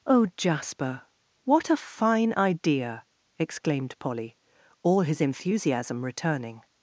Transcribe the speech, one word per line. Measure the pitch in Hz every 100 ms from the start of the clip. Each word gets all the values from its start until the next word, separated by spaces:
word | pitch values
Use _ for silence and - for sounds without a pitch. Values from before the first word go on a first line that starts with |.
"Oh, | - 254 214 -
Jasper, | 180 151 - - 135 127 _ _ _ _
what | - 311 -
a | 311
fine | - - 220 226 226
idea!" | - 196 170 165 139 120 113 _ _ _ _
exclaimed | 160 - 165 139 131 -
Polly, | 139 117 113 _ _ _ _ _
all | 175 190
his | 156 156
enthusiasm | 143 131 180 214 156 123 120 120
returning. | 127 - 165 147 117 113 _ _